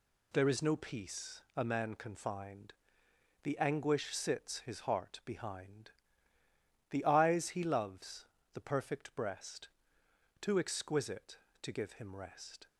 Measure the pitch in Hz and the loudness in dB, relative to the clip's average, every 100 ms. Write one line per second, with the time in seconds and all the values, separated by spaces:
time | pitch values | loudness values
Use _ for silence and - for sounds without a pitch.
0 | _ _ _ 143 139 127 156 151 - 123 | _ _ _ 4 4 4 2 0 -2 -8
1 | 92 - - - _ - 117 113 110 104 | -6 -10 -10 -14 _ -2 0 0 0 -6
2 | 117 98 117 101 98 98 104 - _ _ | -10 -6 -4 -4 -8 -12 -18 -20 _ _
3 | _ _ _ _ 147 147 151 151 147 143 | _ _ _ _ -6 0 2 2 4 2
4 | - - - 127 - - - 101 - 104 | 2 -4 0 -2 -2 -8 -8 -6 0 0
5 | 98 - - 104 110 92 95 104 110 _ | 0 -12 -10 -8 -6 -8 -12 -18 -20 _
6 | _ _ _ _ _ _ _ _ _ 143 | _ _ _ _ _ _ _ _ _ 2
7 | 151 147 165 170 - 180 170 135 101 95 | 8 8 8 6 0 -2 2 2 2 -6
8 | - - - _ _ - - 139 - 139 | -14 -14 -16 _ _ -14 -2 -2 0 -6
9 | - - 107 92 - - - _ _ _ | -6 -4 -2 -4 -12 -14 -18 _ _ _
10 | _ _ _ _ - 196 - - - 151 | _ _ _ _ 0 2 2 -4 0 0
11 | 113 98 - - _ _ - 117 104 - | 0 -8 -10 -20 _ _ -6 -4 -4 -6
12 | 104 95 92 - - - - | -10 -10 -12 -12 -16 -16 -20